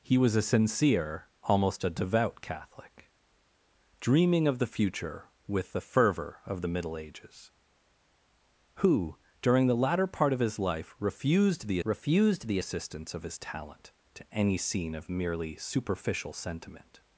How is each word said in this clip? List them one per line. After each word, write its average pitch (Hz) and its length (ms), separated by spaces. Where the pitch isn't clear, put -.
He 131 160
was 123 180
a 110 60
sincere, 107 880
almost 98 400
a 92 60
devout 98 520
Catholic, - 680
dreaming 165 480
of 131 120
the 120 80
future 95 640
with 98 260
the 107 80
fervor 85 640
of 92 160
the 87 60
Middle 85 300
Ages, - 540
who, 104 420
during 127 260
the 123 80
latter 156 320
part 147 260
of 123 60
his 113 200
life, 85 400
refused 165 680
the 95 160
refused 175 640
the 98 120
assistance 82 560
of 82 100
his 82 140
talent - 540
to - 180
any 101 260
scene 82 380
of 78 140
merely 85 460
superficial - 760
sentiment. - 680